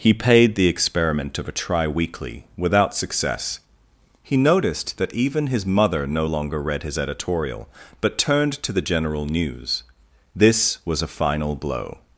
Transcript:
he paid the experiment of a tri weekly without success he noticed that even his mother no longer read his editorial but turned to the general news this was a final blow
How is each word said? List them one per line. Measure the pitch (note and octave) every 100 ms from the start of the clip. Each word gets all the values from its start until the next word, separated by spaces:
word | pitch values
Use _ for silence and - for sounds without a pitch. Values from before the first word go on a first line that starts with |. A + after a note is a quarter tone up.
he | A2+
paid | A2 B2 A#2 A#2
the | G2+
experiment | F2+ E2 - F2 E2 D2+ C#2 -
of | -
a |
tri | - - E2+ D#2+
weekly | D#2 E2 - B1 A1+ - -
without | F2 G2+ G2+
success | - - - C#2 A1+ - - _ _ _ _ _ _
he | -
noticed | C#3 C#3 F#3 B2 D#2 - -
that | F#2+
even | - C3+ D3+
his | C#3+ B2+
mother | F#2 G2 G#2+ E2 C#2
no | D#2
longer | D#2+ D#2 D2+ D2+
read | D2 D2
his | D2+ D2
editorial | C#2 C#2 - E2+ C#2+ A1 A1 - - -
but | G#2+ -
turned | - C#3+ D3 C#3+
to | -
the | F#2+
general | E2 E2+ D#2 D2+
news | D2+ E2 D#2 B1 - - - _ _ _ _
this | F2+ A2 A2 - -
was | - D#2
a | D#2
final | - D2+ D2+ D2+ C#2+
blow | D2 B1 G1+ - _